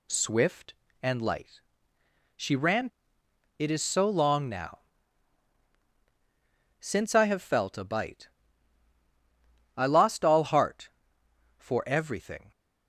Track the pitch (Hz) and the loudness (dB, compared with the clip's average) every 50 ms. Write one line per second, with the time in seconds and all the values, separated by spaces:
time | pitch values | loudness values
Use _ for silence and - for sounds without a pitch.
0 | _ _ - - - - 107 113 131 185 - - - - - _ _ _ _ _ | _ _ -4 -4 -4 0 2 2 2 2 0 -8 -20 -20 -20 _ _ _ _ _
1 | - 127 127 120 113 107 85 73 - _ - - _ _ _ _ _ _ _ _ | -4 -4 -2 -2 -2 -2 -4 -4 -8 _ -20 -20 _ _ _ _ _ _ _ _
2 | _ _ _ _ _ _ _ - - - 143 131 143 170 190 233 262 247 _ _ | _ _ _ _ _ _ _ -12 -4 -2 -2 0 0 0 0 0 -2 -6 _ _
3 | _ _ _ _ _ _ _ _ _ _ _ _ 151 151 156 151 - - - 185 | _ _ _ _ _ _ _ _ _ _ _ _ -4 -4 -4 -4 -4 -2 0 0
4 | 196 214 208 170 147 147 143 143 143 127 104 90 82 - - _ _ _ _ _ | 0 0 2 2 2 2 2 0 -2 -6 -8 -8 -10 -12 -14 _ _ _ _ _
5 | _ _ _ _ _ _ _ _ _ _ _ _ _ _ _ _ _ _ _ _ | _ _ _ _ _ _ _ _ _ _ _ _ _ _ _ _ _ _ _ _
6 | _ _ _ _ _ _ _ _ _ _ _ _ _ _ _ _ - - - 196 | _ _ _ _ _ _ _ _ _ _ _ _ _ _ _ _ -10 -4 -2 -2
7 | 220 - - 220 220 208 202 185 - - 143 120 98 95 - 104 98 98 110 110 | -2 2 2 2 4 4 0 -4 -2 0 0 0 0 -2 -6 -10 -8 -6 -4 -6
8 | 95 - - _ - _ _ _ _ _ _ _ _ _ _ _ _ _ _ _ | -6 -6 -10 _ -20 _ _ _ _ _ _ _ _ _ _ _ _ _ _ _
9 | _ _ _ _ _ _ _ _ _ _ _ _ _ _ _ - 127 135 147 165 | _ _ _ _ _ _ _ _ _ _ _ _ _ _ _ -2 -2 4 6 6
10 | 196 220 - - - 160 156 160 151 - 156 147 120 - - - - - _ _ | 4 4 0 0 4 4 4 4 4 4 4 2 2 2 -2 -16 -20 -20 _ _
11 | _ _ _ _ _ _ _ _ _ _ _ _ - - 127 120 - - 135 156 | _ _ _ _ _ _ _ _ _ _ _ _ -8 -2 -2 -2 -2 -2 -4 -4
12 | 160 151 117 95 - - 85 - - - _ _ _ _ _ _ _ | -4 -4 -10 -10 -10 -14 -16 -16 -16 -20 _ _ _ _ _ _ _